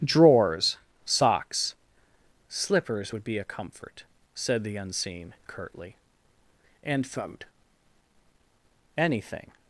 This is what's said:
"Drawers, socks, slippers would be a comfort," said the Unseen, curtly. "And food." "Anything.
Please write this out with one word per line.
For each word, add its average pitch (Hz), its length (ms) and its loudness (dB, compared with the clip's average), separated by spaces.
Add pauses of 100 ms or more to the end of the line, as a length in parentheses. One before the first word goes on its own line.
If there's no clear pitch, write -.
"Drawers, 120 720 6 (280)
socks, - 680 0 (760)
slippers 113 640 -2
would 107 140 -10
be 110 120 -4
a 98 80 -6
comfort," - 600 -14 (280)
said 117 300 -2
the 104 120 -6
Unseen, 92 580 -8 (140)
curtly. - 480 -14 (880)
"And 135 220 -2
food." - 400 -10 (1500)
"Anything. 143 540 -2 (180)